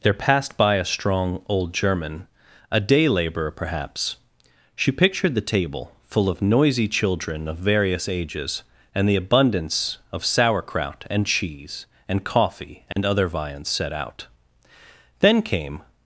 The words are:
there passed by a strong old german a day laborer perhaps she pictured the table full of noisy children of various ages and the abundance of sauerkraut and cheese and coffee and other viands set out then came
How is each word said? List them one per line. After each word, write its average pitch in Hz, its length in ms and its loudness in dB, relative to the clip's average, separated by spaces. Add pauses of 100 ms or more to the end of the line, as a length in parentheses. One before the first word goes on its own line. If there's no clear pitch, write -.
there 104 120 4
passed - 440 0
by 104 180 4
a 92 100 0
strong 92 600 -2
old 92 260 -2
german 87 540 -2 (440)
a 110 80 2
day 135 280 4
laborer 82 440 0
perhaps 82 680 -6 (580)
she - 160 0
pictured 180 440 0
the 110 140 -2
table 76 420 -2 (140)
full 101 220 2
of 90 140 -2
noisy 120 460 4
children 82 600 -2
of 78 100 -6
various 95 520 0
ages 80 540 -6 (320)
and 98 120 2
the 101 80 4
abundance 98 840 0 (120)
of 85 140 -6
sauerkraut 92 840 0
and 104 160 0
cheese 76 600 -6 (240)
and 95 160 -2
coffee - 640 0
and 98 160 -2
other 98 220 2
viands 76 420 -6
set 76 240 -4
out 69 340 -10 (920)
then 220 220 6
came 73 420 -4 (220)